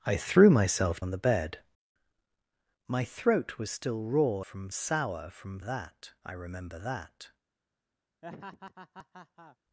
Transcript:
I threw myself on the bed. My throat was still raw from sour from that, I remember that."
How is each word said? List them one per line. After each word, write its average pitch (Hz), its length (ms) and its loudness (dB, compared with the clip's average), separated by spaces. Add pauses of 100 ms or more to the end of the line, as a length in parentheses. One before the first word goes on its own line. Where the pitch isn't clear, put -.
I 101 140 0
threw 202 320 8
myself 98 540 4
on 92 120 -4
the 92 120 -6
bed. 90 360 0 (1300)
My 127 180 -2
throat - 540 0
was 110 100 -6
still 113 360 -4
raw 120 360 2
from 95 300 -10
sour 95 600 -4
from 98 300 -12
that, 104 520 -10 (120)
I 92 80 -12
remember 90 460 -10
that." 104 520 -12 (2500)